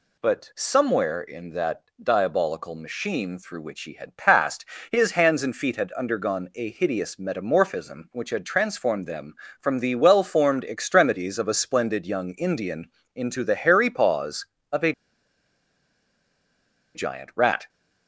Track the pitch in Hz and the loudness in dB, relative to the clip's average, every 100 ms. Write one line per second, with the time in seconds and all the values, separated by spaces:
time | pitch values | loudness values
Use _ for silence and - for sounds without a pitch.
0 | _ _ 120 98 - - - 262 285 151 | _ _ 0 0 -4 -10 2 2 4 2
1 | 82 85 - 76 87 82 82 - _ _ | 0 -2 -8 -12 -8 -4 -2 -4 _ _
2 | 196 113 92 85 80 80 - 80 78 - | 2 2 4 2 0 -2 -8 -12 -10 -8
3 | 208 165 92 90 - 85 76 71 78 - | -4 -4 -4 -8 -10 -12 -10 -12 -14 -14
4 | - - - 139 76 - - - - 233 | -16 -2 4 4 2 -6 -16 -18 -4 0
5 | 220 175 165 151 135 117 135 110 98 - | 2 4 2 4 -2 -2 -4 -2 -4 -4
6 | 123 110 104 95 90 113 113 - 175 110 | -4 -2 -2 -4 -6 -8 -8 -2 0 0
7 | 82 - 95 92 101 165 190 92 71 71 | -4 -6 -6 -6 0 2 2 0 -10 -18
8 | 82 123 117 110 90 185 214 - 123 104 | -12 -10 -6 -6 -2 -2 -2 -2 -2 -2
9 | 87 78 73 - - - 143 131 127 123 | -4 -8 -10 -18 -20 -6 -4 -2 -2 6
10 | 165 202 185 160 143 135 101 113 - 185 | 6 6 4 2 4 2 -4 -8 2 4
11 | 143 92 90 101 101 107 - 127 113 107 | 4 2 -2 -2 -2 -2 0 0 2 -2
12 | 87 98 92 90 180 151 92 80 82 _ | -2 -4 -4 -4 -2 -2 -4 -6 -10 _
13 | _ - 123 127 107 101 160 185 240 - | _ -8 -6 -2 0 2 4 4 4 2
14 | 104 76 73 - - _ _ 147 165 147 | 2 2 -4 -10 -14 _ _ -2 -2 -4
15 | _ _ _ _ _ _ _ _ _ _ | _ _ _ _ _ _ _ _ _ _
16 | _ _ _ _ _ _ _ _ _ - | _ _ _ _ _ _ _ _ _ -10
17 | 82 65 69 - 120 - - _ _ _ | -8 -8 -12 0 2 2 -6 _ _ _